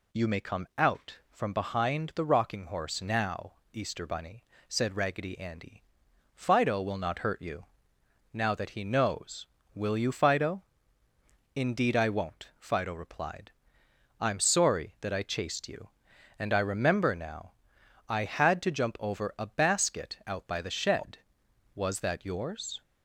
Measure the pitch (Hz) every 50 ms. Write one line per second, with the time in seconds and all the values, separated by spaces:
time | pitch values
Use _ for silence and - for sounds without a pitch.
0 | _ _ _ 113 113 110 104 98 _ - 101 92 90 - _ - 156 143 101 -
1 | _ - - - _ _ _ - 110 104 98 107 101 - - 117 117 123 143 156
2 | 160 156 - - 160 151 147 120 113 - - 101 92 80 101 87 78 76 - -
3 | 95 92 110 117 104 95 85 - - - _ _ _ _ - 110 101 - - -
4 | 85 82 85 82 82 82 101 117 _ _ _ - _ _ - - 120 104 95 101
5 | 98 95 95 - 110 95 92 - 92 87 82 82 - - - - _ _ _ _
6 | _ _ _ _ _ _ _ - - - 185 240 240 135 107 98 95 98 98 95
7 | 95 87 85 - - 110 - - - 85 73 - - _ _ _ _ _ _ _
8 | _ _ _ _ _ _ - 110 113 110 104 - 101 - - 110 98 98 120 139
9 | 131 107 82 - - - - - - _ _ _ _ _ _ 101 104 104 107 110
10 | 117 127 131 - 151 143 139 143 147 156 185 196 _ _ _ _ _ _ _ _
11 | _ _ _ _ _ _ _ _ _ _ _ - 131 123 120 120 123 120 120 117
12 | 113 110 101 104 - 104 - _ - - _ _ - - 117 98 92 90 87 82
13 | 87 _ - - 80 78 - 90 101 - _ _ _ _ _ _ _ _ _ _
14 | _ _ _ _ - 110 101 98 - - - 175 175 147 107 85 73 - _ _
15 | - 104 98 98 101 - - - 92 85 - - - - 101 110 - - _ _
16 | _ _ _ - - - _ - 107 104 107 101 101 101 98 104 120 151 185 208
17 | 180 135 95 85 82 78 78 78 - - _ _ _ _ _ _ _ _ _ -
18 | _ - 113 107 107 - - - 147 160 190 180 - 190 147 139 123 117 - -
19 | 107 104 101 - 107 101 - - 107 104 _ - 151 170 196 202 - - - -
20 | - - - _ - - 98 95 _ - 85 85 85 92 - - - 202 180 -
21 | - - - - _ _ _ _ _ _ _ _ _ _ _ 101 98 95 95 -
22 | - 95 87 82 - 95 90 87 113 156 214 - - - - - _ _ _ _